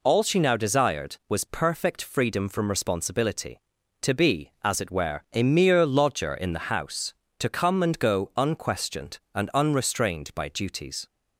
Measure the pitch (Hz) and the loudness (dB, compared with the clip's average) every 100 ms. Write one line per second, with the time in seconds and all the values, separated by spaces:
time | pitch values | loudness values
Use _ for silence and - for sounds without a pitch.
0 | 127 180 220 196 143 117 107 135 117 76 | 4 4 4 2 2 2 2 4 4 2
1 | 71 - _ 104 - - 165 170 180 - | -6 -12 _ -2 -2 -2 -2 0 -2 -4
2 | - - 120 101 98 - 104 101 - 87 | -4 0 0 0 -2 -2 -2 -2 -2 -2
3 | - 95 110 - 65 60 _ _ _ _ | -2 -2 -2 -4 -12 -16 _ _ _ _
4 | - 131 165 85 71 _ 104 95 92 92 | -2 2 2 2 -6 _ -2 -2 -2 -2
5 | 82 73 _ 113 123 160 185 180 156 135 | -2 -4 _ 0 2 4 6 4 4 4
6 | 143 - 78 69 90 82 - 107 71 - | 2 0 -6 -4 -4 -4 -4 -6 -4 -8
7 | - _ _ _ 120 - 180 190 170 160 | -10 _ _ _ -6 0 0 2 0 2
8 | 113 98 101 - 143 160 - 98 - 78 | 2 0 0 -2 0 -2 -4 -4 -6 -8
9 | 71 - _ 101 101 139 151 143 - - | -12 -16 _ -6 -2 0 2 0 -2 0
10 | 110 80 71 - 73 - 98 - 69 - | -2 -2 -8 -8 -8 -6 -6 -6 -10 -12
11 | - _ _ | -14 _ _